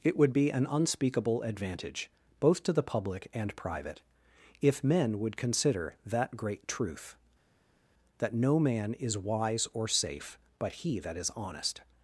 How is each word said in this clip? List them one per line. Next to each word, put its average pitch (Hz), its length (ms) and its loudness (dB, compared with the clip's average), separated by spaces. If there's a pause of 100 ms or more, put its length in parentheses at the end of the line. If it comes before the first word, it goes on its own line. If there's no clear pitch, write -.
'It - 140 2
would 143 160 6
be 143 180 4
an 131 180 2
unspeakable 127 720 2
advantage, 98 640 -6 (300)
both 165 240 4
to 180 100 0
the 151 100 4
public 98 500 -4
and 104 220 -4
private, 76 460 -6 (600)
if 139 220 4
men 135 360 4
would 107 180 -2
consider 113 580 0 (100)
that 117 300 -2
great 107 320 -6
truth, - 480 -6 (1040)
that 110 160 -4
no 135 260 4
man 117 340 0
is 110 240 -4
wise 110 560 -2
or 110 140 -2
safe - 500 -4 (220)
but 101 140 -4
he 135 260 -4
that 82 180 -8
is - 140 -4
honest. 90 500 -8 (220)